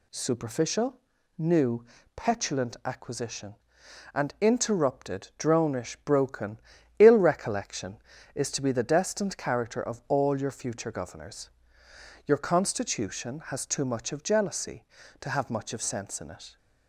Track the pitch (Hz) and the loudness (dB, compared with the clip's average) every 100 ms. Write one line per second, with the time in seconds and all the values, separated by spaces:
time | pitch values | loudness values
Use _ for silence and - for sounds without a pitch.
0 | _ - - 120 113 - 160 - 254 - | _ -8 -4 -4 -4 -2 0 0 -2 -6
1 | _ _ _ - 160 170 127 117 - - | _ _ _ -4 2 4 4 0 -8 -20
2 | _ - - 233 - 135 120 - 131 - | _ -4 -2 -2 -2 -2 -2 -6 -10 -8
3 | - 117 113 - 101 104 _ _ - - | -10 -8 -8 -10 -14 -18 _ _ -20 -20
4 | - 139 147 - 214 240 - 196 139 - | -8 -4 -4 2 2 2 0 2 2 0
5 | - 95 - - 147 160 156 131 113 - | -8 -8 -8 -2 2 4 4 -2 -6 -10
6 | - 143 135 - 104 113 - - _ _ | 2 2 2 -2 -8 -8 -18 -20 _ _
7 | 220 233 170 - - 101 - - 95 104 | 10 10 6 2 -4 -4 -6 -12 -12 -14
8 | _ - - - 139 - 139 127 110 160 | _ -20 -12 -4 -4 0 0 0 4 2
9 | 185 - 202 - - 123 113 123 - 117 | 2 -4 -6 -4 -2 -2 -2 -4 -6 -8
10 | _ 139 143 139 139 - 127 113 117 107 | _ 2 2 0 -4 -4 -8 -6 -8 -6
11 | 90 80 80 - - _ _ _ - - | -8 -10 -14 -14 -18 _ _ _ -20 -20
12 | - - - 143 - 175 101 - 240 - | -20 -14 -2 0 2 2 2 -4 -4 -4
13 | 98 - 120 147 - 135 - - 131 113 | -4 -6 -10 -10 -10 -10 -6 -4 -2 -4
14 | - 147 - 214 196 - - - _ - | -6 -8 0 0 0 -4 -8 -12 _ -20
15 | - _ 143 135 127 113 - 120 - 110 | -20 _ -4 -4 -2 -6 -6 -8 -6 -6
16 | 98 - 76 85 - _ _ _ | -8 -12 -12 -14 -18 _ _ _